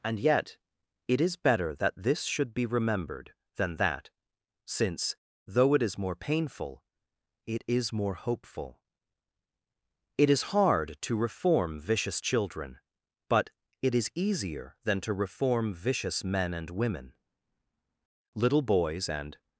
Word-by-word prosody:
And 110 -1 -2
yet 150 +7 +2 0.5
it 125 +3 +3
is 175 +2 +2
better 180 - +2
that - - 0
this - - 0
should 140 -6 -1
be 125 0 0
remembered 110 -7 -2 0.2
than 85 - -1
that, - - 0 0.5
since, - - -1 0.3
though 130 +3 +5
it 145 - +6
is 110 -6 0
more 95 -2 -3
painful, 145 - -3 0.6
it 115 0 -4
is 120 -1 +1
more 100 -3 -2
hopeful. 85 - -7 1.3
It 145 0 +6
is 140 -2 +4
hard 200 -4 +3
to 120 -5 -1
reform 110 - +1
vicious 110 +6 0
children, 65 -2 -2 0.5
but - - +3 0.3
it 130 -2 +2
is 115 -2 +2
easier 175 - -3
than 100 -2 +1
to 105 +2 -2
reform 110 +2 0
vicious 115 +8 -1
men 95 -2 -1
and 85 0 -7
women. 95 - -3 1.2
Little 125 +7 +3
boys 95 - +1
and 75 -1 -6
110 Hz, 130 wpm, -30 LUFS, 90-130 Hz, 1.3 s, it